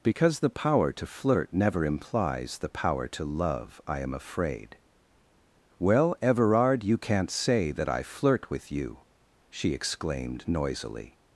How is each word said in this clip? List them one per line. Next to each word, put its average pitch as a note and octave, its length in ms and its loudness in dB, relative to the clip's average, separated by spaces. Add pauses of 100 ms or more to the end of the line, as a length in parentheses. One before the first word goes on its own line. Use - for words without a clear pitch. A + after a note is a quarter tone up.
"Because D#3+ 360 2
the D3+ 100 2
power A#2 440 2
to - 120 -6
flirt A2+ 480 0
never F#2 320 2
implies D2 720 -2
the - 120 -6
power C#2 400 -2
to - 140 -8
love, D2+ 640 -4
I C#2+ 140 -4
am C2+ 160 -6
afraid." C2 640 -6 (960)
"Well, A#2+ 460 4
Everard, A#2+ 600 4
you G#2+ 140 2
can't G2 320 0
say G#2 420 0
that C#2+ 180 -2
I B1+ 120 -2
flirt - 480 0
with - 220 -8
you!" C#2 300 -6 (500)
she D#2 240 -2
exclaimed B1+ 720 -6
noisily. B1 720 -4 (160)